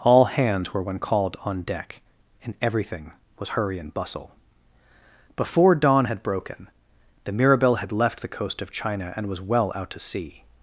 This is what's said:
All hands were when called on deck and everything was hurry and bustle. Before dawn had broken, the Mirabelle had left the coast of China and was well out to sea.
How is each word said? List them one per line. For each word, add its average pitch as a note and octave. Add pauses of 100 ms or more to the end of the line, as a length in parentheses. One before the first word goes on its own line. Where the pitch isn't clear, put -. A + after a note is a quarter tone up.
All B2
hands G#2
were G2
when F#2+
called G2
on F#2+
deck - (420)
and A2+
everything G2+ (260)
was G2+
hurry G2
and E2
bustle. - (1040)
Before E3+
dawn C3+
had G#2+
broken, G2 (560)
the G2
Mirabelle B2+
had G2
left A2
the G2+
coast -
of F#2+
China G2
and G#2+
was F#2
well G#2
out F#2+
to -
sea. - (180)